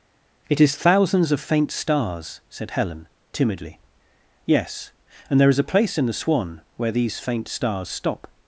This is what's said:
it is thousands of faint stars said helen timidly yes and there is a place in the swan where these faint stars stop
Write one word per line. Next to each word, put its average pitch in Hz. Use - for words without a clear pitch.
it 143
is 143
thousands 180
of 139
faint 151
stars 101
said -
helen 82
timidly 95
yes -
and 135
there 139
is 131
a 135
place 202
in 143
the 117
swan 98
where 113
these 117
faint 117
stars 101
stop -